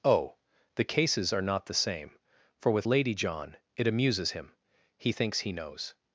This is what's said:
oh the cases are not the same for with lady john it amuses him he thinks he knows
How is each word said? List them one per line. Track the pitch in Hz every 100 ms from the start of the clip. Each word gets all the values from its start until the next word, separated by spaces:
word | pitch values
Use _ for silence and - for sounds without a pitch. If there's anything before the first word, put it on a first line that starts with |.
oh | 143 101 69 - _ _ _
the | -
cases | 113 - 156 - 92
are | 98
not | 95 98 -
the |
same | - - 85 73 - _ _ _ _
for | 123
with | 107
lady | 110 135 131
john | 101 95 80 73 - _ -
it | 117
amuses | 110 135 98 85
him | 82 73 _ _ _ _ _
he | 123
thinks | - 113 -
he | 104
knows | 87 76 73 - - _